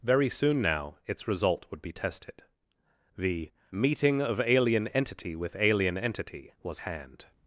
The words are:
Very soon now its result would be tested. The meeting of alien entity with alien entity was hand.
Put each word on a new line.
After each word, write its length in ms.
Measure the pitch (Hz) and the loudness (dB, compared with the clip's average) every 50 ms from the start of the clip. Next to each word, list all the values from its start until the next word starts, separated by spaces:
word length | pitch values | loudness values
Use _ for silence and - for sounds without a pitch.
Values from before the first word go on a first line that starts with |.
| - | 4
Very 260 | 113 127 139 143 123 | 4 4 4 4 2
soon 320 | - - 143 147 147 139 | 0 2 2 2 2 4
now 340 | 110 85 78 76 73 73 76 _ _ | 2 2 2 0 -2 -8 -12 _ _
its 220 | - 101 - - | -8 -8 -4 -2
result 380 | - 101 87 101 95 85 - - _ | -2 0 4 4 4 4 2 -2 _
would 120 | - 78 | -14 -10
be 100 | - 82 | -10 -12
tested. 520 | - - - 92 - - - - - - - _ _ _ _ _ _ _ _ _ _ _ _ _ _ | -8 -4 -4 -4 -4 -6 -12 -14 -18 -18 -20 _ _ _ _ _ _ _ _ _ _ _ _ _ _
The 340 | - 92 92 87 85 80 - _ _ _ _ | -2 -2 -2 0 -2 -6 -8 _ _ _ _
meeting 500 | - 95 117 143 151 - 147 143 139 139 | -2 0 0 0 2 2 2 2 2 2
of 200 | 143 117 110 101 | 0 0 0 0
alien 460 | 120 117 123 131 123 120 113 110 107 107 | 2 4 4 4 6 4 4 2 0 0
entity 460 | - 131 139 - - - - 90 80 | -2 -2 -2 -2 -6 -8 -8 -8 -6
with 200 | 82 85 82 - | -4 -6 -6 -2
alien 420 | 95 107 107 110 101 95 92 87 | 2 4 4 4 4 2 2 0
entity 560 | 95 110 120 107 - 85 - - 80 - - _ _ - | 0 -4 -4 -4 -4 -8 -8 -10 -14 -16 -18 _ _ -8
was 180 | 90 78 - | -8 -8 -6
hand. 480 | - 92 85 78 69 65 65 - - - _ _ _ | -8 -8 -8 -8 -10 -16 -18 -20 -20 -20 _ _ _